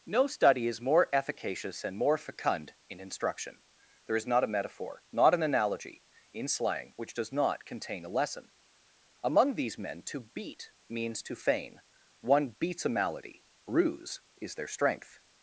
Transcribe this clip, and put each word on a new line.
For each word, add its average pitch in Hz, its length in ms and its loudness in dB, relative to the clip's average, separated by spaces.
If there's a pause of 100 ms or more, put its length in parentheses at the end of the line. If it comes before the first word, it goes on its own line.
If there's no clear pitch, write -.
No 220 200 2
study 135 400 4
is 113 160 -2
more 147 320 4
efficacious 104 720 -4
and 95 120 -6
more 135 220 2
fecund 85 560 -4 (160)
in 92 100 -14
instruction. - 600 -6 (460)
There 113 80 0
is 110 100 0
not 123 180 4
a 123 40 4
metaphor, 98 640 -2
not 135 240 6
an 165 80 0
analogy, 110 600 0 (300)
in 117 140 -6
slang, 92 480 -4
which 113 200 -8
does 113 180 -4
not 131 320 0
contain 104 400 -8
a 87 40 -10
lesson. 127 420 -2 (760)
Among 208 300 4
these 131 220 -2
men, 85 260 -8
to - 180 -8
beat 147 500 -14 (180)
means 117 340 -4
to - 120 -8
feign; 90 460 -2 (400)
one 135 300 4 (100)
beats 175 240 -4
a 151 40 2
malady; 95 560 -4 (220)
ruse 117 540 0 (160)
is - 180 -10
their 76 140 -8
strength. - 500 -2 (240)